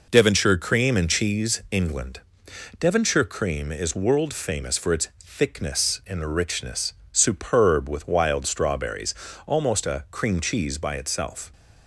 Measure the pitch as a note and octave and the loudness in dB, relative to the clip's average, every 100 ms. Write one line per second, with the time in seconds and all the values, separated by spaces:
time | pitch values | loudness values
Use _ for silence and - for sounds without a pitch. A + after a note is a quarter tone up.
0 | _ A#2+ A2 G2+ G#2+ F#2 - A#2+ C3 A2+ | _ 6 8 4 4 2 2 2 2 2
1 | E2+ - G#2+ G#2 A2 - - G2 F2 C#2 | 2 0 0 0 -2 -4 -2 -2 0 -4
2 | B1+ C2 _ _ - - - - E3+ A3 | -8 -14 _ _ -20 -18 -18 0 2 2
3 | A3+ D#3+ B2+ - G2+ D2 D2 D#2 F2 F#2 | 2 2 0 -2 -2 -2 -4 -4 -4 0
4 | G2+ C#3+ D#3 - - D2+ C2 - F2 E2 | 2 2 0 -6 -4 -4 -4 -4 0 -2
5 | - - - - D#3+ - E2 C#2 - - | -2 -10 -20 -2 -2 0 -6 -2 -2 -4
6 | - F#2 D#2 D#2 F2 - B1+ B1 - - | -8 -6 -2 -2 -2 -4 -6 -6 -6 -8
7 | - - - G2 - B2+ G2+ D2+ C#2+ D2 | -2 2 2 0 2 4 6 4 0 -8
8 | D#2+ F2 D#2+ C#2+ C2+ - D#2 C2 A1+ G#1+ | 0 2 2 0 -2 0 0 0 -4 -6
9 | G#1+ - - - - D3+ C#3 G#2 - C#2 | -8 -10 -16 -16 -2 0 2 0 -2 -6
10 | - - A#2 F2 - A#2+ D2 C#2+ D2+ C#2+ | -8 -4 0 0 0 -2 -2 -4 -6 -6
11 | C2+ - D2 - - - - - | -6 -4 -6 -8 -16 -18 -20 -20